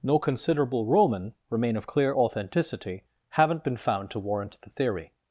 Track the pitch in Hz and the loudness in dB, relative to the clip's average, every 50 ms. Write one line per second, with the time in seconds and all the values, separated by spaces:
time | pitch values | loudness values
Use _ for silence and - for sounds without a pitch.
0 | - 131 147 151 - 151 135 120 - - 160 147 143 123 131 120 110 110 147 208 | 2 2 2 2 2 0 -2 0 0 0 2 2 0 0 0 -2 2 2 4 4
1 | 208 151 107 92 92 107 - _ _ _ 120 113 120 117 110 107 - - - 147 | 4 4 2 -2 -4 -8 -12 _ _ _ -2 0 0 0 0 -2 -4 -2 0 2
2 | 139 135 139 135 120 113 - 110 101 92 - 170 160 - - 98 - 98 92 95 | 2 2 2 2 2 2 0 -4 -6 -2 -2 -2 -2 -2 -6 -6 -6 -8 -8 -8
3 | _ _ _ _ _ _ - - 156 156 165 160 - 139 127 110 - - 107 98 | _ _ _ _ _ _ 2 2 4 4 2 -2 -2 -4 -4 -2 0 -2 0 0
4 | 101 95 - 110 95 101 104 104 101 101 - _ - 101 _ - 135 123 101 85 | -4 -6 -6 -6 -4 -2 -2 -2 -4 -6 -10 _ -20 -18 _ -2 -2 -2 -2 -4
5 | 80 - _ _ _ _ | -8 -12 _ _ _ _